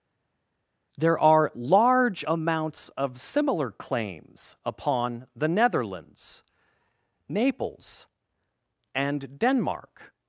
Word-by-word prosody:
There 165 +2 +3
are 155 0 +6
large 215 - +4
amounts 160 -1 -2
of 130 -2 -5
similar 255 - -1
claims 100 -4 -8
upon 120 0 -3
the 155 +6 0
Netherlands, 225 +9 -1 0.9
Naples, 250 +6 -3 0.9
and 140 0 -3
Denmark. 255 - -1
155 Hz, 75 wpm, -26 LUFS, 130-210 Hz, 0.9 s, are